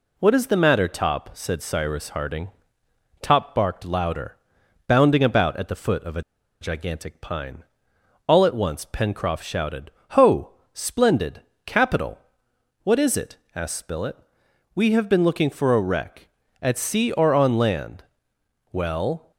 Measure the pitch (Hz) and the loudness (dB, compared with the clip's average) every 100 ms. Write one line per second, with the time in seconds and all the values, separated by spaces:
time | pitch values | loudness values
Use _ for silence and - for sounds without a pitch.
0 | _ _ 190 262 247 196 160 117 90 - | _ _ 4 4 2 2 4 4 0 0
1 | 82 71 - - - 85 - 85 76 73 | -2 -2 -8 -12 -6 -6 -4 -4 -2 -6
2 | - - 73 78 92 _ _ _ _ _ | -8 -8 -6 -8 -10 _ _ _ _ _
3 | _ _ - 143 - - 98 - 90 90 | _ _ 0 0 2 -2 -2 -4 -6 -2
4 | 85 82 67 _ _ _ _ _ - 123 | -2 -4 -10 _ _ _ _ _ 2 4
5 | 147 143 131 117 85 - 87 92 - 85 | 6 4 4 2 0 -2 -8 -6 -4 -4
6 | 85 80 - _ _ _ - 82 87 80 | -4 -8 -10 _ _ _ -10 -6 -6 -8
7 | 80 _ - 82 67 65 _ _ _ _ | -10 _ -10 -8 -8 -14 _ _ _ _
8 | _ _ - 165 190 120 92 76 - - | _ _ 2 4 4 2 -2 -4 -10 -4
9 | 107 98 90 82 - 92 76 67 76 _ | -4 -2 -4 -4 -6 -6 -6 -8 -14 _
10 | _ - 254 85 - _ _ - - - | _ 4 4 4 -4 _ _ -12 -8 2
11 | 240 135 78 65 _ _ - 214 254 - | 4 4 0 -8 _ _ -4 0 0 0
12 | 62 52 _ _ _ _ _ _ - 240 | -4 -10 _ _ _ _ _ _ 0 2
13 | 285 - - - _ - 82 - - 80 | 2 -2 -6 -16 _ -8 -8 -8 -8 -6
14 | 113 - _ _ _ _ _ - 220 220 | -6 -10 _ _ _ _ _ 0 2 2
15 | 208 185 170 160 147 - 135 117 92 85 | 2 2 2 2 -2 0 2 2 2 -2
16 | - - _ _ _ _ 131 123 - 214 | -4 -18 _ _ _ _ -4 -4 -2 -2
17 | 233 - 160 139 135 117 117 85 58 60 | 0 0 2 4 2 2 2 0 -6 -16
18 | _ _ _ _ _ _ _ 92 85 80 | _ _ _ _ _ _ _ -6 -4 -2
19 | 104 160 _ | -4 -6 _